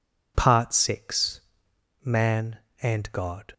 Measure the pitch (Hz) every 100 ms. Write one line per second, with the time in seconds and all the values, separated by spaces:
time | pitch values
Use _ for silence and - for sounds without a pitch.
0 | _ _ _ - 135 117 117 - - 104
1 | - - - - _ _ _ _ _ _
2 | 127 117 113 110 113 110 _ _ 123 110
3 | 104 - 90 87 -